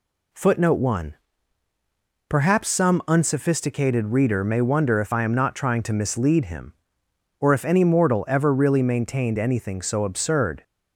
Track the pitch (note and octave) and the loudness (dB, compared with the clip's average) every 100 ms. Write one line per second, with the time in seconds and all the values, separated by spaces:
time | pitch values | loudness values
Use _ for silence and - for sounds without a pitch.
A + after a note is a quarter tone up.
0 | _ _ _ - F#3+ F3 E3+ D3 B2+ G2 | _ _ _ -2 0 2 2 2 0 -2
1 | D2+ - _ _ _ _ _ _ _ _ | -6 -12 _ _ _ _ _ _ _ _
2 | _ _ _ D3 D#3 G#3+ - - F#3 F3+ | _ _ _ 0 2 0 -2 0 2 0
3 | - E3 D#3 C#3+ - E3 D3 C3 C#3 A#2+ | 2 2 2 -2 -2 -2 -4 -2 0 0
4 | G#2+ B2+ C3+ G2 G2 A2+ B2 D3 C#3 G#2+ | 0 2 2 2 0 0 0 0 2 0
5 | G#2 A#2 A2+ A#2+ C3 - C3 A#2 G#2+ G#2+ | 0 -2 0 0 -2 -2 -4 -2 -2 -4
6 | G#2 - C3+ E3 F#2+ D#2+ B1+ _ _ _ | -4 -2 2 2 -2 -10 -12 _ _ _
7 | _ _ _ _ C#3+ C3+ C3+ F#3 F3 E3 | _ _ _ _ 0 0 2 2 4 4
8 | E3 A2 - C3+ D3 C3+ C#3 C#3 B2+ A#2+ | 2 0 0 0 2 2 2 2 2 0
9 | A2+ C3+ B2 A2 A2+ B2 - F#2+ - G#2+ | -2 -4 -2 -2 0 -2 -4 -8 -4 -2
10 | G2+ F2+ - D#3 G2+ C#2+ _ _ _ | -2 -4 -2 0 -2 -4 _ _ _